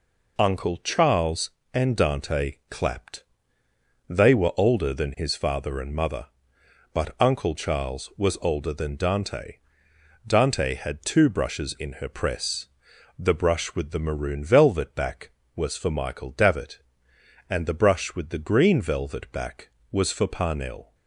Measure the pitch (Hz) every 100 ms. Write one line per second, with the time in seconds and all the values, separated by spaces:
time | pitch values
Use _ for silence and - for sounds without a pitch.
0 | _ _ _ - 101 92 92 85 - -
1 | 160 98 82 82 - _ _ 123 131 113
2 | 78 71 - 76 69 - _ - 78 62
3 | - - _ _ _ _ _ _ _ _
4 | _ 90 110 123 85 - 104 117 71 67
5 | 73 69 80 - 76 69 69 67 65 76
6 | 80 62 57 _ _ _ _ _ _ 80
7 | 78 - 123 135 87 73 - 73 67 65
8 | - - 98 - 87 76 76 73 76 71
9 | 90 101 - 60 - - _ _ _ _
10 | _ _ - 107 135 - 67 65 - 76
11 | - 160 151 98 62 - 69 - 73 -
12 | 65 - 71 62 - - - _ _ -
13 | _ - 90 80 85 82 - - 73 80
14 | 78 76 71 71 76 127 151 82 69 -
15 | 65 - - _ _ - 76 - 90 73
16 | 65 - 67 - 104 78 - - _ _
17 | _ _ _ _ _ 90 80 80 104 92
18 | - - 76 78 80 107 190 160 82 69
19 | 69 - - 71 64 - - _ _ 95
20 | 92 - 101 - 85 76 65 55 - _